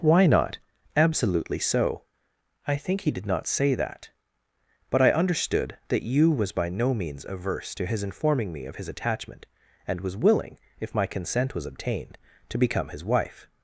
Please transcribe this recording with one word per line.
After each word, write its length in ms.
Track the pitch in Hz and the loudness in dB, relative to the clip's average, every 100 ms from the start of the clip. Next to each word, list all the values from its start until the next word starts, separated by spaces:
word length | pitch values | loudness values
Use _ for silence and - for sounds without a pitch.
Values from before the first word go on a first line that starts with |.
'Why 240 | 151 175 | 6 6
not 320 | 185 95 55 - _ _ _ | 8 6 2 -8 _ _ _
absolutely 640 | - 165 151 104 87 - 85 | 2 2 2 2 0 0 -4
so. 460 | - 123 90 - _ _ _ _ _ _ | 0 2 0 -2 _ _ _ _ _ _
I 100 | - | -4
think 260 | 143 - 196 | -4 -2 -2
he 100 | 156 | -2
did 160 | 104 101 | -2 -2
not 180 | 87 | -2
say 300 | - - 143 | 0 0 2
that. 340 | 107 65 - - _ _ _ _ _ _ _ _ | 2 -2 -6 -20 _ _ _ _ _ _ _ _
But 100 | 131 | 4
I 120 | 131 | 4
understood 640 | - 185 165 - 80 69 - _ | 4 0 -2 0 -2 -2 -10 _
that 120 | 127 | -4
you 300 | - 135 165 | 0 4 4
was 200 | 139 101 | 4 0
by 180 | - 87 | -2 -4
no 260 | 95 123 | -2 0
means 280 | 120 82 71 | 0 -4 -6
averse 520 | - 95 95 80 - | -10 -6 -4 -4 -6
to 120 | - 90 | -6 -4
his 160 | 110 | -2
informing 520 | 101 - 151 139 101 | -4 -2 0 0 -2
me 100 | 78 | -6
of 120 | 65 78 | -8 -8
his 120 | 82 | -10
attachment, 580 | 78 117 110 - - - _ _ _ - | -6 -4 -4 -8 -16 -20 _ _ _ -6
and 140 | 90 | -4
was 160 | 92 98 | -4 0
willing, 420 | 175 190 - - _ - | 2 2 -2 -16 _ -12
if 140 | 110 | -4
my 120 | 110 98 | -2 -2
consent 480 | 95 85 - 131 | -4 -2 -2 -2
was 120 | 87 71 | -4 -6
obtained, 520 | 65 - 101 - - _ _ _ | -6 -4 -4 -6 -18 _ _ _
to 100 | 123 | 0
become 300 | 123 101 69 | 2 0 -4
his 160 | 76 | -8
wife. 460 | 90 120 - - - _ | 0 0 0 -10 -20 _